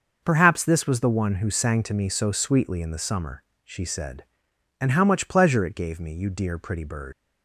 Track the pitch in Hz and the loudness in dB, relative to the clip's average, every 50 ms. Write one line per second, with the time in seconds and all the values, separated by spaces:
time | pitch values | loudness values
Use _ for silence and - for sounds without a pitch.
0 | _ _ _ _ _ - 165 151 180 175 160 - - 156 165 156 - - 131 117 | _ _ _ _ _ 0 4 6 6 6 6 4 2 2 2 2 4 0 0 2
1 | 135 123 113 110 107 101 98 90 110 104 - - - 120 113 113 107 - 107 104 | 2 2 2 2 0 0 0 0 -2 -2 -2 0 0 2 2 0 0 0 -2 -2
2 | 98 95 - - 110 104 98 - - - 139 131 - - 90 87 82 80 80 78 | -2 -2 -2 0 -2 -2 0 -2 0 2 2 2 2 0 -4 -6 -4 -6 -6 -6
3 | - - 110 92 82 71 64 - _ _ _ _ _ - - - 90 - - - | -4 -4 -4 -4 -4 -6 -10 -14 _ _ _ _ _ -16 -10 -8 -8 -6 -6 -8
4 | 78 67 65 - - _ _ _ _ _ _ _ _ _ _ _ 135 135 127 170 | -8 -10 -10 -14 -20 _ _ _ _ _ _ _ _ _ _ _ -2 0 2 4
5 | 196 202 190 - - _ - 190 185 165 131 113 92 78 - - 87 82 82 85 | 4 2 2 0 -2 _ 4 4 4 6 4 2 0 -2 -4 -6 -6 -6 -6 -8
6 | 85 78 78 85 95 101 90 90 98 90 85 82 - - 98 85 80 73 78 73 | -8 -10 -6 -4 -4 -4 -2 -4 -4 -4 -4 -6 -6 -8 -8 -8 -6 -10 -10 -12
7 | 67 67 69 _ _ _ _ _ | -12 -14 -16 _ _ _ _ _